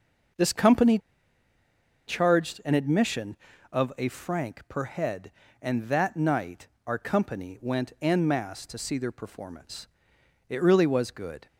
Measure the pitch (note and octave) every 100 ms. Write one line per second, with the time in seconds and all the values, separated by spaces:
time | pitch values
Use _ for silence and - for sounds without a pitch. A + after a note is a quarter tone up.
0 | _ _ _ - F3 - G#3+ A#3+ A#3+ A3
1 | _ _ _ _ _ _ _ _ _ _
2 | - - F3 E3+ D#3+ - D3 C#3+ C#3 E3+
3 | A3+ - G#2 G2 - - _ B2+ C3 -
4 | B2+ - - F3 A#2+ - - C#3 C3 -
5 | D3+ F#2+ G2 _ _ _ C3 B2 A2 C#3+
6 | F#3 D#3+ D#3 C3+ F2 F2 - _ - A#2
7 | - - - G2+ F#2 F#2+ A#2+ B2+ B2 -
8 | D#3 F3+ D#3+ C#3 G2 F#2+ - A#2 - C#3
9 | B2 - G#2+ - F#2+ E2 - - - _
10 | _ _ _ _ _ C3 F3 F#3 D#3+ C3
11 | A#2+ - F#2 D2+ -